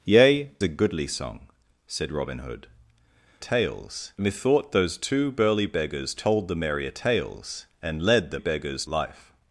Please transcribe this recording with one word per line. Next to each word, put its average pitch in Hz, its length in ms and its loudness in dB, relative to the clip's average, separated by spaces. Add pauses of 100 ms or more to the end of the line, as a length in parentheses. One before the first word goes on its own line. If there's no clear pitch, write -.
"Yea, 139 480 6 (120)
a 92 60 2
goodly 80 380 0
song," 57 340 -8 (460)
said - 240 -6
Robin 71 280 -4
Hood, 62 280 -10 (720)
"tales 87 840 -4
methought 123 500 2
those 90 260 2
two 139 340 -2
burly 107 340 2
beggars 73 500 -4
told 107 320 0
the 87 80 -2
merrier 73 360 -2
tales 65 760 -4 (140)
and 80 200 -4
led 95 300 4
the 71 80 -6
beggars 71 500 -4
life. - 480 -6 (200)